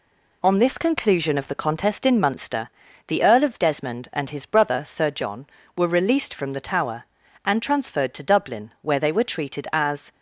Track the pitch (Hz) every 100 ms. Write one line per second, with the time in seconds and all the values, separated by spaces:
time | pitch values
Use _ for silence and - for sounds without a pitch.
0 | _ _ _ _ 185 196 254 - 330 320
1 | 220 180 160 143 - - 156 160 202 -
2 | 262 240 143 127 - 113 113 _ - -
3 | - 160 185 247 285 - 165 147 131 120
4 | 127 147 139 147 - 220 208 127 147 -
5 | 156 143 117 104 135 _ _ - 175 175
6 | 190 269 - - 139 135 - 185 135 117
7 | - _ _ _ - 214 - 285 - 151
8 | 131 - 135 202 - 113 110 _ 147 143
9 | 151 170 247 - 143 - - 156 147 143
10 | - _